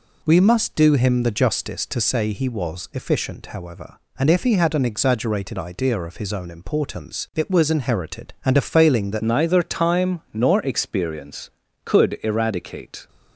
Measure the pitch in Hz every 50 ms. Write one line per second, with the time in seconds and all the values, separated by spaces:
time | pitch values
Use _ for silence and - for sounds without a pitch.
0 | _ _ _ _ _ 156 165 180 190 208 240 220 - - _ - 156 156 147 127
1 | 123 131 123 123 117 120 104 - 131 117 - - - - 92 - - _ - 120
2 | - - - 120 110 107 104 101 131 127 117 107 90 80 80 87 - - - 131
3 | - - 160 - - - 95 90 - - - 98 87 87 87 95 78 - - _
4 | _ _ _ - 135 143 175 180 - 254 220 180 175 151 - 147 127 120 104 -
5 | - 135 127 110 - 113 107 101 98 - 107 95 82 90 92 - 127 131 117 95
6 | 85 85 - - 107 95 104 95 90 87 85 85 - - - 151 147 - - 87
7 | 73 - - - - _ _ 156 151 - 185 175 156 139 160 151 120 - 120 95
8 | 80 - - - - - - _ - 135 127 - - - - 160 160 156 135 113
9 | 101 98 98 110 113 113 117 123 165 165 180 180 165 _ - - 170 170 175 180
10 | 185 185 185 160 _ _ - 110 117 139 185 214 - 139 120 - - _ - 98
11 | 87 82 78 76 71 71 - - - - _ _ _ _ _ _ _ - - 196
12 | 131 95 98 - - 110 104 113 113 113 101 90 - - - 76 62 - - -
13 | - _ _ _ _ _ _